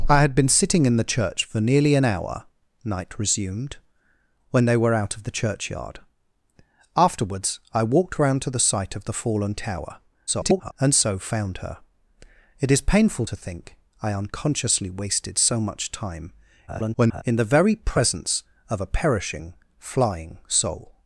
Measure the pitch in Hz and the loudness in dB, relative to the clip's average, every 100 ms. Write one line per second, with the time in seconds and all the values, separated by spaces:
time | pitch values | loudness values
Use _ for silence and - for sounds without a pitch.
0 | - 147 147 131 135 - 196 185 131 117 | 6 6 6 4 4 4 4 4 4 2
1 | 110 - 98 - - 113 110 139 147 143 | 0 0 -2 -2 -4 -2 2 4 4 4
2 | 131 92 - - - _ _ _ 110 92 | 2 0 -6 -10 -12 _ _ _ -6 -6
3 | 87 - 104 - 95 101 139 - _ _ | -6 -4 -2 -2 -2 -6 -8 -12 _ _
4 | _ _ _ _ _ 127 120 120 117 113 | _ _ _ _ _ 2 4 4 4 2
5 | 101 - 101 - 113 95 - - - - | -2 -6 -8 -4 -4 -4 -8 -8 -10 -14
6 | - _ _ _ _ _ _ _ _ - | -20 _ _ _ _ _ _ _ _ 2
7 | 180 - 98 95 - - _ 113 113 147 | 2 2 -6 -4 -6 -8 _ -2 2 2
8 | 180 - 143 135 139 123 - 107 95 104 | 2 0 0 0 -2 0 0 0 -4 -8
9 | - - 120 104 101 104 - 87 76 - | -8 -4 -2 0 -2 -4 -6 -6 -8 -14
10 | _ _ - 107 - 185 - - 135 - | _ _ -6 -4 0 0 -2 0 2 2
11 | 113 95 - 113 101 90 85 90 _ _ | 0 -4 -4 -4 -4 -8 -12 -14 _ _
12 | _ _ - _ _ _ 131 139 - 202 | _ _ -20 _ _ _ 2 2 4 4
13 | 220 - 113 101 - 90 - _ _ _ | 4 0 -6 -6 -10 -14 -16 _ _ _
14 | 110 101 101 - 151 139 120 - 95 92 | -4 -4 -6 -4 -2 -2 0 -2 -2 -8
15 | 101 - - 95 - 117 104 - - - | -6 -6 -4 -2 0 0 -4 -6 -10 -8
16 | 101 82 78 - _ _ - - 110 113 | -10 -10 -14 -18 _ _ -14 -6 -4 2
17 | 117 - - 117 110 143 196 214 - 151 | 2 2 -2 0 2 4 4 2 0 0
18 | 123 87 - - _ _ _ 104 92 - | 0 -2 -6 -6 _ _ _ -6 -2 0
19 | 165 107 - 76 82 - _ _ - - | 0 0 -4 -10 -12 -18 _ _ -6 0
20 | 120 87 80 82 - - 90 - - _ | 0 -2 -10 -16 -4 -2 -2 -6 -12 _